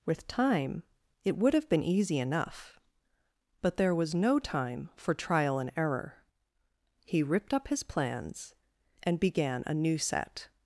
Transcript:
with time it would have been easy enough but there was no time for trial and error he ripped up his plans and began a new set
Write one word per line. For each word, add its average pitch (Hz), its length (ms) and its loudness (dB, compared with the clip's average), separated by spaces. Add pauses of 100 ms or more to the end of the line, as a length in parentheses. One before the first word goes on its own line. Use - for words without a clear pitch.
with - 220 -2
time 180 560 0 (400)
it 190 140 0
would 240 160 4
have 311 160 0
been 156 140 4
easy 180 360 2
enough - 600 -4 (800)
but 180 160 0
there 185 160 4
was 165 220 0
no 233 240 4
time 131 560 -4
for - 180 -4
trial 147 460 0
and 127 180 -4
error 151 460 -4 (800)
he 160 180 0
ripped 156 300 0
up 269 140 0
his 285 160 -2
plans - 720 -4 (480)
and 170 160 0
began 147 460 0
a - 80 -2
new 160 240 2
set - 500 -4 (180)